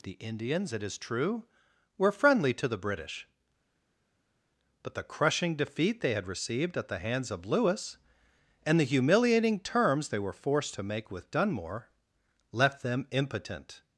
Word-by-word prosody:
The 95 -2 -12
Indians, 120 - -4
it 110 -2 -5
is 100 -2 -6
true, 205 - -3 0.5
were 200 +1 +5
friendly 215 - +5
to 140 - -1
the 115 -4 -4
British, 100 +1 -6 1.5
but - - -11
the - - -6
crushing 170 -2 +1
defeat 150 +10 -1
they - - +2
had 100 -3 -4
received 125 - -3
at - - -4
the - - -4
hands 120 +1 -3
of 95 -3 -8
Lewis 190 - 0 0.7
and 155 +2 +5
the 155 - +5
humiliating 210 - +4
terms 185 - +2
they 105 - -3
were 100 -2 -4
forced 145 +1 -1
to 105 - -7
make 105 +2 -6
with 90 -1 -12
Dunmore - - -2 0.6
left 140 +4 +3
them 125 +1 -2
impotent. 135 +1 -5
140 Hz, 155 wpm, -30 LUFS, 110-180 Hz, 1.5 s, were